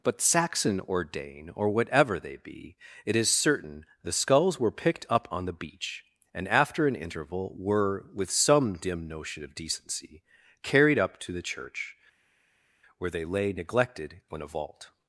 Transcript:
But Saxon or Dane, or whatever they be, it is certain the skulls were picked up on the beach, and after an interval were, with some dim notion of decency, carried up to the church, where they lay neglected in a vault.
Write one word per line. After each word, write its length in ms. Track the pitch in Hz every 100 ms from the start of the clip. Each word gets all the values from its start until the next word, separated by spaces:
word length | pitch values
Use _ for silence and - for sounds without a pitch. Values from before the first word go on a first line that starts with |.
But 180 | 143 -
Saxon 580 | - 170 170 - - 95
or 220 | - 92
Dane, 480 | 78 78 71 71 78
or 140 | - 104
whatever 500 | 104 117 131 143 87
they 180 | 71 71
be, 380 | - 73 73 - - -
it 100 | -
is 140 | 113 113
certain 560 | - 160 127 78 76 - _
the 80 | -
skulls 480 | - - 135 185 -
were 120 | 110
picked 340 | - 165 165 -
up 180 | 117 -
on 140 | 87
the 80 | 92
beach, 500 | 82 80 - - - _ _ _
and 140 | 90 95
after 400 | 120 147 - 147
an 80 |
interval 600 | 113 82 85 73 92 95 87
were, 480 | 95 104 98 98 -
with 180 | - 92
some 460 | - - 147 123 87
dim 300 | 92 87 80
notion 360 | 78 73 -
of 100 | 71
decency, 720 | - 80 - - - - 78 _ _ _ _
carried 340 | - 139 151 131
up 220 | 92 -
to 140 | -
the 80 | 90
church, 540 | - - 65 - - - _ _ _ _ _ _ _ _ _ _
where 120 | 90
they 140 | 85
lay 280 | 80 98 101
neglected 680 | 90 85 117 123 - 76 87 _
in 80 | 78
a 60 | 73
vault. 440 | 82 73 - - _